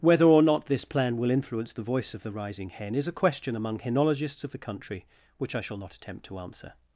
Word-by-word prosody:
Whether 165 0 +7
or 160 -1 +10
not 155 -1 +4
this 140 -4 -1
plan 125 -5 0
will 120 +1 0
influence 125 -3 -2
the 115 - -8
voice 125 0 -3
of - - -13
the 110 - -7
rising 100 -2 -8
hen 105 +4 -8
is 145 +3 -1
a - - -2
question 140 -9 0
among 110 0 -4
henologists 145 +4 0
of 145 - -7
the 130 - -10
country 105 -5 -10 0.3
which - - -5
I - - -2
shall 105 - -8
not 95 -3 -12
attempt - - -14
to 95 - -11
answer. 90 -1 -13
125 Hz, 240 wpm, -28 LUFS, 105-145 Hz, 0.3 s, or